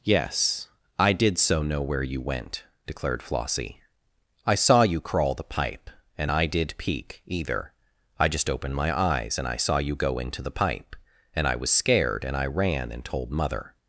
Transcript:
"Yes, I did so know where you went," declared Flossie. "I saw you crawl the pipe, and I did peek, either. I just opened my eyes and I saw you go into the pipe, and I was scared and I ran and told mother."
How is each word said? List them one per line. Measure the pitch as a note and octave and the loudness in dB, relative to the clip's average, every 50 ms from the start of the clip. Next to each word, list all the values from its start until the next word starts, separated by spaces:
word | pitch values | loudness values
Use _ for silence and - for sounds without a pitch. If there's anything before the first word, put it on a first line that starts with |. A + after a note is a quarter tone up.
| _ | _
"Yes, | G#2+ G#2 E2+ - - - - - - - - - _ _ _ _ _ _ | 4 4 4 2 -2 -2 -2 0 0 -2 -4 -12 _ _ _ _ _ _
I | - F#2+ G2+ G2+ | 2 4 4 6
did | F2 A2+ A2 F2+ | 6 4 4 4
so | - - - F2 D#2+ | 2 2 2 2 2
know | D2+ D2+ D2+ C#2+ | 2 0 0 -2
where | C#2+ C2+ C#2+ C2+ | -2 -2 -2 -2
you | C2+ C2 C2+ C2 | -2 -2 -4 -4
went," | B1 C2 C2+ B1 - - - - - _ _ _ _ | -2 -2 -4 -4 -4 -8 -10 -12 -12 _ _ _ _
declared | - D2 - - C2+ B1+ B1 | -12 -8 -4 -2 -2 -2 -4
Flossie. | - - - A#1+ A#1 - - - A#1+ - - - _ _ _ _ _ _ _ _ _ _ _ _ _ | -4 -4 -4 -4 -2 -2 -4 -4 -4 -8 -12 -18 _ _ _ _ _ _ _ _ _ _ _ _ _
"I | - G#2 | 2 2
saw | - - - B2+ A#2+ | 4 6 6 8 8
you | A#2 G2+ E2+ D#2+ | 8 6 4 0
crawl | - - - F2 D2 C#2 C2 | -2 0 0 0 2 0 -2
the | C2 - | -4 -8
pipe, | - - - C#2+ A#1 - - _ - - - _ _ _ | -6 -2 -2 -2 -2 -4 -10 _ -20 -20 -20 _ _ _
and | - D2+ D2 | -4 -2 0
I | D2+ D#2+ E2 | 2 2 2
did | D#2 E2 E2 D#2+ D2+ - | 2 2 0 0 0 -4
peek, | - - - D#2+ B1 - - - - _ | -6 -4 -2 -2 -4 -6 -12 -20 -20 _
either. | - F2+ F2 D#2 - A#1+ G1+ - - _ _ _ _ _ _ _ _ _ | -4 -4 -4 -2 -2 -4 -4 -6 -10 _ _ _ _ _ _ _ _ _
I | - D#2 | 0 2
just | D#2+ D2+ D2 - - | 2 2 0 -2 -2
opened | C2+ - - C2+ C#2 | -2 -2 -4 -4 -2
my | C#2+ D2 D#2+ C#2+ | -2 0 0 0
eyes | D2+ F#2 F2+ D2 B1 A1+ A1+ - | 0 0 0 0 0 -2 -4 -6
and | - C2+ | -6 -4
I | B1 A#1+ | -4 -4
saw | A#1+ - - D#2 | -4 -2 0 0
you | D2 C#2+ C#2+ D2 | 0 0 -2 -2
go | C#2 D2+ C2+ B1+ | 0 0 -2 0
into | B1 B1 B1+ - - | -2 -4 -6 -8 -6
the | C2 C2+ | -8 -8
pipe, | - - G2+ E2+ A1+ G1+ - _ - - - _ _ _ _ _ _ | -2 -2 -2 0 -2 -4 -8 _ -18 -18 -18 _ _ _ _ _ _
and | E2+ D2+ | 0 0
I | C2+ B1 | 0 0
was | A#1+ C2 - | -2 -2 0
scared | - - - - B2+ G2+ C#2+ A#1+ G#1 A1+ B1+ | 0 2 4 4 4 4 4 2 -2 -2 -4
and | C2 C#2 | -4 -2
I | C2+ C2+ | -2 -2
ran | C#2 C#2+ F2+ G2 F#2+ D#2+ C2+ B1 A1+ | -2 0 0 0 2 0 0 -4 -6
and | A1+ A#1+ B1 | -8 -10 -8
told | - - C2+ B1+ A#1+ | -6 -6 -6 -4 -2
mother." | C#2+ D#2+ D#2 C#2 - G1+ G1+ - _ _ _ | -2 -2 0 0 -2 -4 -8 -12 _ _ _